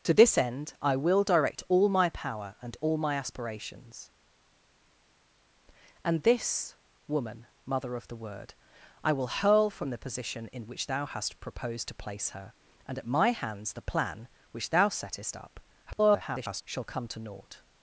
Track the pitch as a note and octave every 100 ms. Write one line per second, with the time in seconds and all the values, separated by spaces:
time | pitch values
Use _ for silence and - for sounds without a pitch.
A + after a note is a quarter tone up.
0 | - D#3+ A#3 - B2+ B2+ D3+ - C#3+ C3+
1 | D#3 G3 G3+ E3+ C#3 - - F3+ G3+ F#3+
2 | F3 - C#3 A2 G2+ - A#2+ - D#3 D#3+
3 | D#3 C#3+ - - A#2 A2 - - A#2 -
4 | - _ _ _ _ _ _ _ _ _
5 | _ _ _ _ _ _ - - - _
6 | E3+ E3 A3 A#3+ - - - - _ _
7 | - D3 A#2 A2+ A2+ _ - C3 B2+ B2
8 | - A#2 A2 G2+ G#2+ - _ - - _
9 | - C#3 B2+ - G3+ G#3+ G#3+ - C#3+ A#2+
10 | - - A#2+ A#2 A2+ B2+ A2 A#2+ - C3+
11 | C#3+ A2 - - - - B2 A2+ - -
12 | - G#2 - G2 G2 _ _ _ - B2+
13 | A2+ C#3 G#3+ A#3 A2+ G#2 G#2+ - - E3
14 | A2 D#2+ A#2+ _ _ A#2+ - E3 G3+ -
15 | F#2+ - G2+ - - - - _ - -
16 | G#3+ G#3 - B2+ A#2 F#2+ - - A2+ B2+
17 | A#2+ A2+ A2 G2 - - _ _